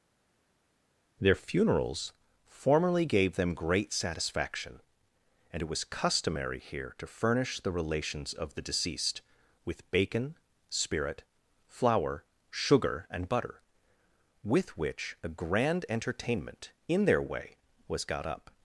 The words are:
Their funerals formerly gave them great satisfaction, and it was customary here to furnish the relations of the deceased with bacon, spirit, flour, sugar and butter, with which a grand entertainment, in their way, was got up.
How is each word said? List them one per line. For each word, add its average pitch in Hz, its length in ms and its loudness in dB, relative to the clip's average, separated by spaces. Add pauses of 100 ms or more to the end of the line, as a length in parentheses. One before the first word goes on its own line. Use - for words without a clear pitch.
(1200)
Their 95 140 8
funerals 95 760 0 (340)
formerly 170 580 4
gave 98 340 4
them 87 180 2
great 85 380 2
satisfaction, - 880 -4 (720)
and 85 100 -4
it 80 60 -4
was 78 160 -4
customary 67 760 -2
here 65 380 -10
to - 80 -10
furnish 120 540 0
the 98 120 -2
relations 78 640 -4
of 80 200 -8
the 80 80 -8
deceased - 600 -4 (420)
with - 260 -8
bacon, 113 460 0 (320)
spirit, - 560 -4 (420)
flour, 87 580 0 (260)
sugar 87 600 2
and 90 180 -4
butter, - 340 -4 (840)
with 139 320 0
which - 480 -4
a 87 40 -6
grand 107 600 0
entertainment, 117 840 -4 (160)
in 190 160 2
their 95 180 6
way, 69 340 -8 (320)
was 80 160 -2
got 73 220 -4
up. - 240 -6 (160)